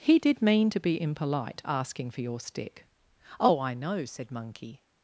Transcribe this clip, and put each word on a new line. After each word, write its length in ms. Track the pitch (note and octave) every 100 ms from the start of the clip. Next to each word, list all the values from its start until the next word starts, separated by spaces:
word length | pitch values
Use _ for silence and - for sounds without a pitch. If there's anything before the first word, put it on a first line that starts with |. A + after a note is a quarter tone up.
"He 140 | - D#4+
did 240 | C#4+ C#4+
mean 300 | G#3+ G#3+ A3
to 80 | -
be 200 | F3+ E3
impolite, 640 | D#3 D3 C#3+ C#3+ A2+ -
asking 460 | - C3+ C3 - B2
for 120 | B2+
your 180 | A#2+ A#2+
stick." 480 | - - A2+ - _ _ _ _ - -
"Oh, 220 | - D3+
I 140 | C3
know," 320 | B2 D3 G3+ C3
said 260 | - A#2
Monkey. 500 | A#2+ A2+ G#2 A2+ C3+ _ _